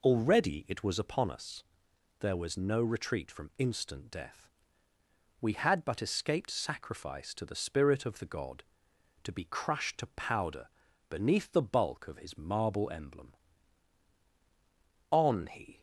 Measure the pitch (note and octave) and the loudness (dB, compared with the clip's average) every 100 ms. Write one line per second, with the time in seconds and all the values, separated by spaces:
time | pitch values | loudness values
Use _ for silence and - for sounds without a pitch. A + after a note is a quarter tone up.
0 | C3+ A#2+ A#2+ A3+ F2+ D2+ - - G2+ F2+ | 6 6 6 6 4 -4 -6 -2 0 0
1 | G#2 - G#2+ A#1 - - _ _ _ _ | -2 0 0 -2 -12 -14 _ _ _ _
2 | _ _ G#2 F#2 E2+ - F#2+ A2 A#2 A2+ | _ _ 0 0 -2 -2 0 2 2 0
3 | - A2 - - D2+ - B2+ A2+ - C#2 | 0 -2 -2 -12 -14 0 0 0 -6 -10
4 | B1+ F2 B1+ - - _ _ _ _ _ | -10 -10 -10 -14 -20 _ _ _ _ _
5 | _ _ _ _ A2 G2+ D3 F#3 C3+ A#2 | _ _ _ _ -2 0 2 2 0 -2
6 | A2 - - D#3 - - - D3+ - - | -2 -2 0 -2 -2 -6 -4 -6 -8 -8
7 | C#2 C#2 - - D#2+ - - C#3 C#3+ C#3 | -6 -8 -10 -10 -8 -6 0 4 6 4
8 | A#2+ - E2 E2 C2 C2 - _ _ _ | 0 -8 -8 -8 -8 -10 -18 _ _ _
9 | _ _ - F#2+ F2 - - D3+ - - | _ _ -8 -8 -6 -4 0 0 -2 -6
10 | - - - A2+ F2 C2+ - _ _ _ | -10 -8 -2 0 0 -4 -14 _ _ _
11 | _ D#2+ A2 G3+ - F3 A2+ B2+ E2+ - | _ 0 4 4 4 2 4 2 2 -2
12 | - - - - D#2+ G#2+ A2 G2+ G#2 D#2+ | -12 -12 -14 -10 -2 2 2 2 -2 -4
13 | C#2+ - B1 - _ _ _ _ _ _ | -10 -14 -20 -20 _ _ _ _ _ _
14 | _ _ _ _ _ _ _ _ _ _ | _ _ _ _ _ _ _ _ _ _
15 | _ D#3 D3+ G#2+ D#2 - - - | _ 4 6 2 -2 -12 -16 -18